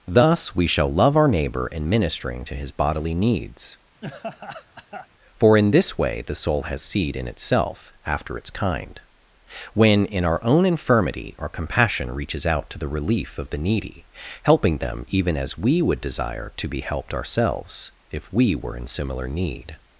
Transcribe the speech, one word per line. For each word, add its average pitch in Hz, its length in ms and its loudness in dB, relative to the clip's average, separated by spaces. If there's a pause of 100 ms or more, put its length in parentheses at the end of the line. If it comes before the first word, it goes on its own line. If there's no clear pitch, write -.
Thus 143 480 4
we 87 120 2
shall 71 240 2
love 113 240 4
our 151 120 6
neighbor 67 400 0
in 76 200 -6
ministering 78 580 -2
to 62 100 -10
his 69 180 -8
bodily 78 420 -2
needs, 95 640 -2 (1600)
for 107 220 6
in 104 140 6
this 175 260 4
way 58 280 -2
the 80 100 -6
soul 73 280 0
has - 180 -4
seed 73 340 0
in 64 120 -6
itself - 640 -2 (140)
after 73 320 -6
its - 140 -8
kind 78 500 -4 (720)
when 104 300 6
in 92 220 -2
our 85 180 0
own 151 220 4
infirmity 117 760 0
our 78 80 -6
compassion 78 640 -2
reaches 71 340 -4
out 78 240 -2
to - 80 -12
the 76 100 -6
relief 76 500 -2
of 71 120 -8
the 73 80 -6
needy, 95 480 -4 (380)
helping 95 360 4
them 60 260 -6
even 87 320 0
as 67 180 -4
we 143 280 2
would 80 180 2
desire 58 540 -4
to - 120 -4
be 67 120 -4
helped 67 340 -6
ourselves 62 800 0 (180)
if - 240 -10
we 104 220 4
were 58 200 -6
in 60 120 -6
similar 65 400 0
need. 76 500 -6 (220)